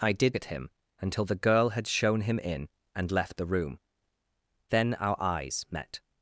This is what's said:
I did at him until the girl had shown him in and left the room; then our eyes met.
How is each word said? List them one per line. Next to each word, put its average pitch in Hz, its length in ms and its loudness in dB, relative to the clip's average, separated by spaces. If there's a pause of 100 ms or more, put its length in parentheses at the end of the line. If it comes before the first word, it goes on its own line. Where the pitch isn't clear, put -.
I 110 100 2
did 123 260 2
at - 100 -4
him 67 260 -8 (280)
until 98 260 0
the 98 100 0
girl 113 360 4
had 107 160 -4
shown 110 340 2
him 113 180 0
in 76 300 -4 (260)
and 90 160 -2
left 92 260 0
the 90 80 -2
room; 85 340 -2 (880)
then 117 260 2
our 101 260 0
eyes 80 500 -2
met. - 300 -8 (200)